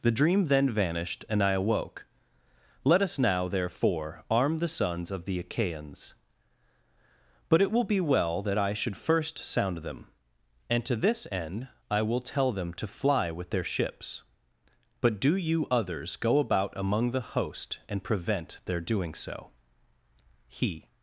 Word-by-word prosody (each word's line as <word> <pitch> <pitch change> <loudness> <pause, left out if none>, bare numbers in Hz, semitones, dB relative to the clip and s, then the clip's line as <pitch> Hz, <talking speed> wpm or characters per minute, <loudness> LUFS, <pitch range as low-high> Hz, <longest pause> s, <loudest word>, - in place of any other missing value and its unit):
The 120 - +4
dream 165 - +4
then 140 -2 +4
vanished 90 -6 -1
and 105 -2 +2
I 100 - +4
awoke. 100 +3 -1 0.8
Let 170 +8 +6
us 180 -7 0
now, 90 -8 +3
therefore, 90 -4 -1
arm 135 +8 +3
the 170 +2 0
sons 85 - -1
of 95 -3 -5
the 95 -2 -2
Achaeans. 85 -5 -4 1.3
But 165 - +7
it 195 - +4
will 240 +2 +3
be 210 -4 +1
well 100 - +2
that 100 0 -1
I 100 0 +2
should 105 -2 -2
first 160 - +1
sound 95 -4 +1
them, 80 - -9 0.6
and 120 -1 +2
to 125 - +2
this 225 - +2
end 95 +8 -5 0.2
I 105 +1 +2
will 120 +3 0
tell 130 0 0
them 90 -4 -4
to 110 - -5
fly 130 -6 +1
with 90 +2 -9
their 90 -3 0
ships; - - -2 0.8
but 115 -4 +3
do 140 - +4
you 165 -4 0
others 90 - 0
go 120 +5 +3
about 100 -9 +1
among 105 +5 +1
the 130 -4 -4
host - - -2
and 100 -1 -4
prevent 95 -4 -2
their 85 -2 -2
doing 85 -3 -2
so." - - -7 1.0
He 80 - -4
105 Hz, 160 wpm, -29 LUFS, 90-135 Hz, 1.3 s, But